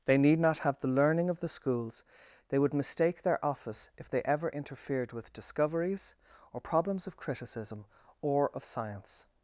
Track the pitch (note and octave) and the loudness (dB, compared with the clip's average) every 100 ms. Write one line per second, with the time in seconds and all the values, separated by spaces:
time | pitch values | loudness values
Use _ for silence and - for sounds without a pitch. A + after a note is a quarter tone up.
0 | - C3+ C#3+ D#3+ E3 D#3 D3 C3+ C3+ C3 | 4 6 6 6 4 2 -2 0 0 4
1 | D3 E3 F3 E3+ E3 - C3+ A#2+ A2+ - | 4 4 0 -2 -4 -4 0 0 -2 -10
2 | - - - - _ C#3 C#3 D3 C3+ - | -16 -20 -20 -20 _ 2 2 2 -2 2
3 | E3 F3 F#3 - D3 C3+ - G#2+ - - | 0 2 -2 0 0 -4 -8 -10 -12 -14
4 | - C3 - D3+ E3 D3 C#3 C3+ - C3+ | -4 -2 0 0 0 -4 -8 -12 -4 -4
5 | B2 A#2 - - - - D3+ E3 F3 G3 | -4 -8 -10 -8 -6 0 0 0 -2 -4
6 | - - _ - - B2 - D#3+ F3 F#3+ | -8 -14 _ -20 -14 -12 0 0 2 -4
7 | F#3 - - B2+ A#2+ A#2 G#2+ G#2+ G#2+ _ | -6 -10 -8 -6 -6 -8 -8 -10 -14 _
8 | - _ D3 C#3+ C#3+ C3+ - B2+ G#2+ G2+ | -20 _ 0 2 0 -2 -6 -4 -6 -8
9 | - - - _ | -12 -14 -16 _